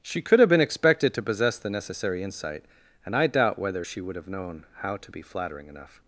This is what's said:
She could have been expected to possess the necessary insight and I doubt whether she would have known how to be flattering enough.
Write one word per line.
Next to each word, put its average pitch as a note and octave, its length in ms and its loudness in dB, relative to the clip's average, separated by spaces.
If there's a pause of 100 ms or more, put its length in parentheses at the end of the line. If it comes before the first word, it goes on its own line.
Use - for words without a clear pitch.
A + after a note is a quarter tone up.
She - 200 -6
could - 180 6
have A3+ 100 8
been E3 120 6
expected D#3 520 2
to - 80 -4
possess A2 360 0
the - 120 -6
necessary G2 540 -6
insight D#2+ 420 -10 (400)
and G#2 100 -6
I D3+ 120 2
doubt B2 320 2
whether F#2 260 -4
she F#2+ 180 -10
would F#2 140 -8
have F2+ 120 -12
known F2+ 380 -10 (140)
how G2 180 -6
to - 140 -16
be F2 100 -12
flattering D#2 460 -10
enough. D2 300 -18 (100)